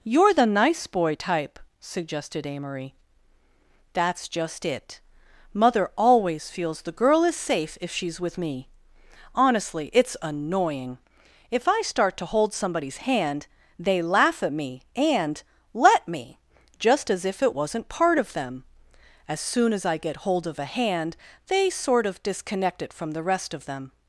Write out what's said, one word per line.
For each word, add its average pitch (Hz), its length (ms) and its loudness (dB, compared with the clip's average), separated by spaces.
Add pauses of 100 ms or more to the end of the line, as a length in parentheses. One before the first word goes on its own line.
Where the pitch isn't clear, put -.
"You're 339 300 4
the 277 140 6
'nice 214 400 2
boy' 170 260 0
type," 156 480 -4 (220)
suggested 156 640 -8
Amory. 139 480 -8 (960)
"That's 175 380 -2
just 160 360 -4
it. - 360 -6 (520)
Mother 214 440 4
always 202 520 4
feels 165 340 -6
the 165 100 -6
girl 302 320 4
is 339 100 0
safe 170 460 -2
if 175 100 -6
she's 175 300 -6
with 175 180 -4
me. 147 320 -4 (640)
Honestly, 214 600 0
it's 247 280 4
annoying. 147 800 -4 (500)
If 240 180 -2
I 427 140 2
start 202 360 0
to 175 100 -8
hold 214 260 2
somebody's 165 440 -4
hand, 156 500 -2 (320)
they 180 240 0
laugh 214 400 2
at 156 100 0
me, 131 300 -8 (120)
and 208 460 0 (320)
let 330 340 6
me, 160 320 -10 (380)
just - 320 2
as 185 160 0
if 190 160 -4
it 254 140 2
wasn't 147 340 -4
part 339 300 2
of 240 160 -2
them. 127 320 -8 (640)
As 156 100 -6
soon 233 320 0
as 202 140 -4
I 170 100 0
get 156 320 -6
hold 180 180 0
of 156 140 -6
a 143 60 -4
hand 170 500 -2 (320)
they 381 220 2
sort 240 360 0
of 190 160 -4
disconnect 190 600 -4
it 151 100 -8
from 156 200 -8
the 160 120 -6
rest 185 300 -2
of 151 100 -10
them." 135 300 -10 (160)